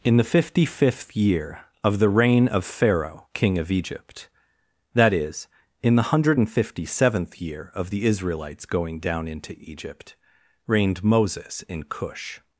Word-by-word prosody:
In 120 -1 +5
the 120 - +6
fifty 170 +6 +2
fifth 135 -3 -1
year 100 -8 0 0.2
of 105 -2 +2
the 110 -1 +5
reign 120 +4 +5
of 100 -6 -2
Pharaoh - - -1
king 95 -3 +1
of 80 +2 -6
Egypt, 95 -3 -6 0.7
that 115 -3 +6
is 75 -2 -4 0.4
in 120 0 +5
the 120 -1 +3
hundred 155 -2 +3
and 110 -3 +3
fifty 115 0 -3
seventh 110 -12 0
year 75 -3 -10
of 90 -2 -6
the 100 +3 -4
Israelites 85 -9 -3
going 80 -2 -4
down 80 -2 -4
into 80 -1 -11
Egypt, - - -15 0.5
reigned 100 -5 +1
Moses 110 -5 +1
in - - -8
Cush. - - -9
105 Hz, 155 wpm, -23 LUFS, 85-120 Hz, 0.7 s, the